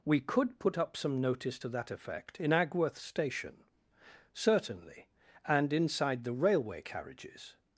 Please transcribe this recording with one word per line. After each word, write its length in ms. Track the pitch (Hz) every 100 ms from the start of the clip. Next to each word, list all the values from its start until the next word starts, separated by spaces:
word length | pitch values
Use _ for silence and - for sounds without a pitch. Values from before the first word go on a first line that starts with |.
We 160 | - 151
could 380 | - 247 254 -
put 200 | 190 170
up 200 | 165 -
some 200 | 151 135
notice 420 | 127 127 131 123
to 120 | 123
that 220 | 123 -
effect 480 | 95 - 80 - -
in 140 | 156
Agworth 420 | 160 170 180 156
station.' 680 | - - - 147 - - - _ _ _ _ - - _
'Certainly, 760 | - - 214 - 92 85 - - _ _ -
and 280 | - 147 143
inside 500 | 151 160 - 143 127
the 100 | 120
railway 480 | 123 180 185 107 82
carriages. 720 | - 90 76 - - - - _ _